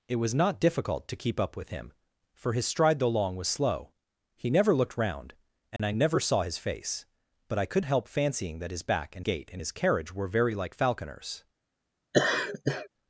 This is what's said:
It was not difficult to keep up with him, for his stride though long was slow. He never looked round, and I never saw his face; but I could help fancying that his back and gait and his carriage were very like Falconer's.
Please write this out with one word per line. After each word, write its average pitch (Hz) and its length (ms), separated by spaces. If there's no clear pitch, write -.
It 127 80
was 117 200
not 170 240
difficult 101 480
to - 80
keep - 240
up 98 160
with - 140
him, 60 240
for - 200
his 120 140
stride 160 320
though 123 100
long 101 260
was 92 120
slow. 117 460
He - 140
never 185 260
looked 131 220
round, 82 380
and 107 140
I 104 60
never 147 280
saw 110 220
his 85 160
face; - 480
but 104 120
I 98 80
could 190 180
help 135 240
fancying 107 520
that 85 120
his 85 100
back 85 340
and 90 100
gait 90 320
and 92 100
his - 120
carriage 90 400
were 98 160
very 113 280
like 92 180
Falconer's. - 720